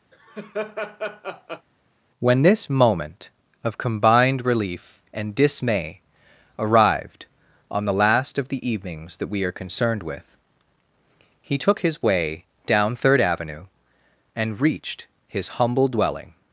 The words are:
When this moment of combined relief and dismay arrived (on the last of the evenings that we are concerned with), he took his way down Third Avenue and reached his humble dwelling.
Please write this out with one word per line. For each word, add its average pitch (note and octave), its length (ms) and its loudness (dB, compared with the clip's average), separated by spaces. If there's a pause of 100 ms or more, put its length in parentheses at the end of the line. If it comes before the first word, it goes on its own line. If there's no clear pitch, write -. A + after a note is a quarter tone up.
(2250)
When B2 220 4
this G3 280 4
moment G#2 600 2 (340)
of A2 140 -4
combined A#2+ 680 2
relief G#2+ 480 -4 (200)
and G#2+ 220 -6
dismay A2 680 0 (560)
arrived G#2+ 680 2 (440)
(on G#2 140 -4
the G2+ 100 0
last A2 440 2
of C3 100 -6
the B2+ 200 -6
evenings F2+ 500 -8
that E2+ 100 -6
we G2 160 -2
are F2+ 80 -4
concerned A2 500 -4
with), D2+ 340 -10 (1040)
he C#3 160 -4
took G3+ 240 2
his E3 220 -2
way E2+ 420 0 (220)
down A2 300 2
Third C3+ 240 4
Avenue E2 460 -2 (680)
and A2 260 -4
reached - 460 -2 (200)
his - 220 -6
humble B2 400 2
dwelling. D#2 460 -2 (180)